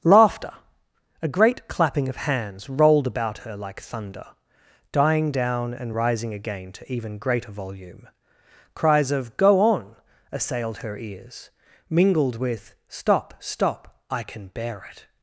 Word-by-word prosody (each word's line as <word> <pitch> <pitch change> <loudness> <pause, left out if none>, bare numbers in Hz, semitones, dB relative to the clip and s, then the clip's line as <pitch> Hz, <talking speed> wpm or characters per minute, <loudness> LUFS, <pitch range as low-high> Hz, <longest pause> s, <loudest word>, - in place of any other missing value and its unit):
Laughter! 210 +5 +7 0.7
A 160 - -1
great 220 - +3
clapping 145 -5 +1
of 130 - -6
hands 110 -10 -3
rolled 150 +1 +5
about 115 -4 -3
her 110 -3 -10
like 100 -1 -9
thunder, 105 -4 -10 0.7
dying 155 +1 +3
down 125 -2 -2
and 120 -3 -7
rising 115 -1 -1
again 100 -3 -8
to 95 - -16
even 110 -4 -6
greater 120 -1 -1
volume. 95 -3 -12 0.7
Cries 150 -3 +4
of 130 -5 -3
"Go 195 0 +6
on," 190 - +2 0.3
assailed 115 -3 -3
her 105 -2 -7
ears, 105 -5 -12 0.4
mingled 160 -8 +3
with, 115 -4 -5
"Stop, - - 0
stop! - - -3
I - - -3
can 105 -4 -12
bear 115 +1 -8
it!" - - -19
120 Hz, 140 wpm, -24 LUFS, 105-150 Hz, 0.7 s, Laughter